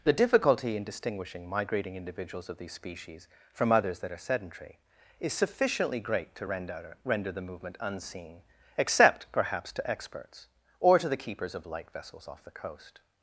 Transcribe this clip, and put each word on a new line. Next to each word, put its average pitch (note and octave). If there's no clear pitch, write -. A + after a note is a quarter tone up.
The D3
difficulty C#3+
in G#2
distinguishing F#2+
migrating G2+
individuals F2+
of F2
these F2
species E2+
from A#2
others G2
that F2
are E2+
sedentary, F2+
is D#3+
sufficiently F3+
great G#2
to G2+
render F2
render G#2
the F#2
movement F2+
unseen, F#2
except, -
perhaps, -
to -
experts, -
or F3+
to E3
the C3
keepers F#2
of E2+
light E2
vessels D#2
off C#2+
the -
coast. -